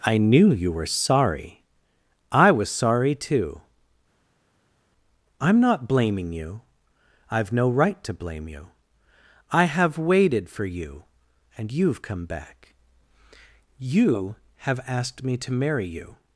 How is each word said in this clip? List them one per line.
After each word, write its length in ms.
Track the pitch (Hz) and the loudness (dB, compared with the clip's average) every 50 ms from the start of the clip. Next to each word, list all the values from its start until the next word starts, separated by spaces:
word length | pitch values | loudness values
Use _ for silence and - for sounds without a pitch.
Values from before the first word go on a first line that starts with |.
| - | 0
"I 140 | 113 110 | 2 2
knew 340 | 110 107 110 120 147 202 208 | 4 4 6 6 6 6 6
you 200 | 139 87 87 90 | 4 2 -2 -4
were 160 | 80 80 80 | -2 -4 -6
sorry. 720 | - - - - - 135 135 135 101 78 65 - - - _ _ _ _ _ _ _ _ _ _ _ _ _ _ _ | -4 -4 -4 0 2 2 2 2 0 -2 -4 -10 -16 -20 _ _ _ _ _ _ _ _ _ _ _ _ _ _ _
I 200 | - 135 170 202 | 4 6 6 6
was 200 | 170 110 101 - | 6 4 0 -4
sorry, 420 | - - 127 113 117 120 127 143 147 | -4 -2 0 2 2 2 0 -2 -2
too.... 480 | - - - 151 120 92 73 71 - _ _ _ _ _ _ _ _ _ _ _ _ _ _ _ _ _ _ _ _ _ _ _ _ _ _ _ _ _ _ _ _ _ _ _ _ | -4 -4 -2 -2 -2 -2 -2 -8 -14 _ _ _ _ _ _ _ _ _ _ _ _ _ _ _ _ _ _ _ _ _ _ _ _ _ _ _ _ _ _ _ _ _ _ _ _
I'm 180 | 135 170 208 240 | 0 2 4 4
not 280 | 247 247 226 143 127 | 4 4 2 0 0
blaming 440 | - 135 131 117 107 101 95 90 85 | 0 2 2 2 2 0 -2 -4 -6
you. 300 | 82 82 78 80 95 113 _ _ _ _ _ _ _ _ _ _ _ _ _ _ | -8 -8 -8 -10 -12 -14 _ _ _ _ _ _ _ _ _ _ _ _ _ _
I've 220 | 110 113 110 98 | -4 -4 -2 0
no 180 | 117 120 123 127 | 0 0 2 2
right 320 | 120 131 156 202 190 - - | 2 2 2 0 0 -6 -10
to 80 | - 92 | -12 -10
blame 340 | - 90 85 80 78 78 | -10 -10 -12 -10 -10 -12
you. 200 | 80 76 71 - - _ _ _ _ _ _ _ _ _ _ _ _ _ _ _ _ | -12 -14 -16 -18 -20 _ _ _ _ _ _ _ _ _ _ _ _ _ _ _ _
I 140 | - 165 180 | 2 2 2
have 340 | 165 143 180 180 165 147 165 | 2 2 2 0 0 0 -2
waited 500 | 160 165 185 196 196 180 127 104 90 - | 0 2 4 4 4 4 2 -2 -4 -6
for 160 | - - 104 | -8 -8 -6
you, 380 | 95 87 87 82 71 69 73 - _ _ _ _ _ _ _ _ _ _ | -6 -6 -8 -8 -10 -12 -18 -20 _ _ _ _ _ _ _ _ _ _
and 140 | - 110 107 | -12 -10 -6
you've 300 | 123 160 190 175 113 - | -2 0 0 0 0 -2
come 240 | - - 104 90 85 | -8 -10 -8 -8 -8
back. 500 | 85 85 78 73 - - _ - _ _ _ _ _ _ _ _ _ _ _ _ _ - - - _ _ _ _ _ _ | -8 -10 -12 -12 -16 -20 _ -20 _ _ _ _ _ _ _ _ _ _ _ _ _ -20 -20 -20 _ _ _ _ _ _
You 600 | _ 131 127 143 208 247 202 120 101 92 95 107 _ _ _ _ _ | _ -8 0 2 2 4 4 2 0 -2 -8 -10 _ _ _ _ _
have 200 | - 143 131 123 - | -4 -4 -4 -4 -4
asked 380 | - 127 123 123 - - - 131 | -6 -4 -4 -4 -6 -10 -8 -6
me 100 | 131 127 | -4 -4
to 160 | 123 - - 127 | -4 -4 -4 -2
marry 340 | 123 135 151 156 127 98 | -2 -2 -2 -2 -2 -4
you. 300 | 87 82 82 85 - - _ _ _ _ | -6 -8 -12 -14 -16 -20 _ _ _ _